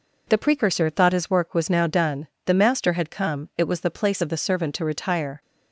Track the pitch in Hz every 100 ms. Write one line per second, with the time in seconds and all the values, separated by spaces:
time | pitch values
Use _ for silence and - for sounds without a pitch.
0 | _ _ _ 214 - 294 202 - 160 -
1 | 180 180 - 185 170 170 160 170 170 175
2 | 160 139 151 _ - 185 214 262 175 170
3 | 165 - 175 143 151 - 170 175 170 -
4 | 202 196 156 160 - 185 156 - 160 156
5 | - 175 143 143 _ _ _